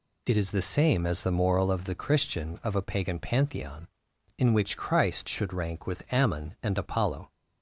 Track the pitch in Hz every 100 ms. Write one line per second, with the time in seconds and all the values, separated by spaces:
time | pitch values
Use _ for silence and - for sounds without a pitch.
0 | _ _ - 107 98 101 - - 160 95
1 | 85 87 95 90 92 92 95 92 95 87
2 | - 147 - - 78 87 113 98 - 101
3 | 95 87 - 120 143 - 69 71 85 _
4 | _ _ _ - 123 107 98 - - 165
5 | 101 - - - 95 92 82 82 - 90
6 | - 127 131 76 76 - 110 95 - -
7 | 101 71 95 _ _ _